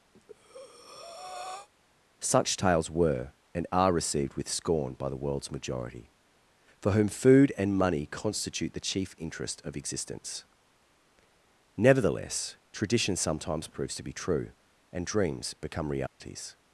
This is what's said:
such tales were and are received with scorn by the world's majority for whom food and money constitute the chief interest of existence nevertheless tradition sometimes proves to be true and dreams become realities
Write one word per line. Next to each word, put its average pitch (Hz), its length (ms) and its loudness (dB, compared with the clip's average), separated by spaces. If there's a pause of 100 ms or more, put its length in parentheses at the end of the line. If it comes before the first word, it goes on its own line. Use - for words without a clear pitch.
(2250)
such - 380 2
tales 85 320 2
were 76 420 0 (220)
and 85 180 -4
are 92 220 4
received 76 400 -2
with 71 140 -6
scorn 71 460 -2
by 67 160 -4
the 67 80 -6
world's 69 340 -4
majority 62 580 -8 (680)
for 101 140 2
whom 107 160 6
food 135 500 8
and 98 200 2
money 87 280 2
constitute - 680 -4
the 87 60 -8
chief - 380 -4
interest - 460 -8
of 73 140 -8
existence - 680 -8 (1300)
nevertheless 98 800 4 (160)
tradition 104 420 2
sometimes 78 520 -2
proves - 280 -6
to 71 80 -10
be 69 100 -10
true 65 380 -2 (400)
and 87 140 -4
dreams 82 500 -2
become 78 340 -6
realities - 680 -8 (160)